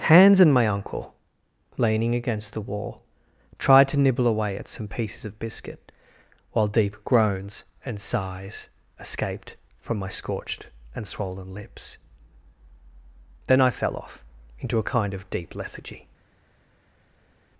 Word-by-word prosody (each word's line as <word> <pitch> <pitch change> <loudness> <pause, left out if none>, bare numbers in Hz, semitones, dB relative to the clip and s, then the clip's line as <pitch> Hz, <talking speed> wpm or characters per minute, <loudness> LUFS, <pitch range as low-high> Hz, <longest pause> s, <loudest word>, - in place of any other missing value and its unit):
Hans 190 +4 +9
and 175 -5 +9
my 125 -4 +5
uncle, 100 -2 -4 0.6
leaning 115 0 +1
against 115 -3 -2
the 110 - -4
wall, 105 0 -7 0.6
tried 135 0 +8
to 145 - +1
nibble 130 -3 +3
away 110 -4 0
at - - -10
some 105 - -2
pieces 115 -1 -5
of 105 0 -9
biscuit, 115 0 -5 0.6
while 110 - +3
deep 105 -1 0
groans 100 -5 +1 0.2
and 110 -6 -5
sighs 95 -2 -3 0.3
escaped - - -1 0.2
from 115 -3 -4
my 95 -1 -5
scorched - - -1 0.3
and 105 - -5
swollen 95 -2 -3
lips. 100 +1 -4 1.5
Then 130 0 +6
I 130 - +6
fell - - -3
off 60 - -13 0.3
into 115 - -1
a 110 - -4
kind 105 -5 0
of 95 0 -10
deep 85 - -6
lethargy. - - -10
110 Hz, 135 wpm, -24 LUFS, 100-120 Hz, 1.5 s, Hans